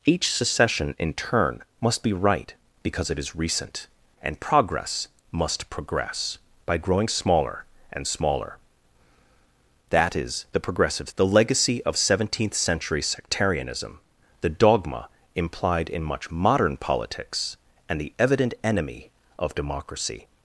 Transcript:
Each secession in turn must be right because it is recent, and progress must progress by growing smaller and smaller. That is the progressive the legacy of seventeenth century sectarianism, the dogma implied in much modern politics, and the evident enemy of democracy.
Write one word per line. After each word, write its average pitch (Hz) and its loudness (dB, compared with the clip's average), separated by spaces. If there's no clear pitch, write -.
Each 175 2
secession 113 2
in 80 -2
turn 76 0
must 117 0
be 104 0
right 92 2
because - -4
it 78 -2
is 69 -8
recent, - -4
and - -6
progress - 0
must - -2
progress - -6
by 85 0
growing 92 2
smaller 80 0
and 69 -8
smaller. - -4
That 82 2
is 62 -6
the 95 0
progressive 87 -2
the 95 4
legacy 113 4
of 85 0
seventeenth 104 0
century 82 -2
sectarianism, - -2
the 87 0
dogma 80 4
implied 85 0
in 85 -4
much 73 -6
modern 90 2
politics, - -4
and 78 -2
the 76 -8
evident 127 4
enemy 80 -2
of 78 -2
democracy. 69 -6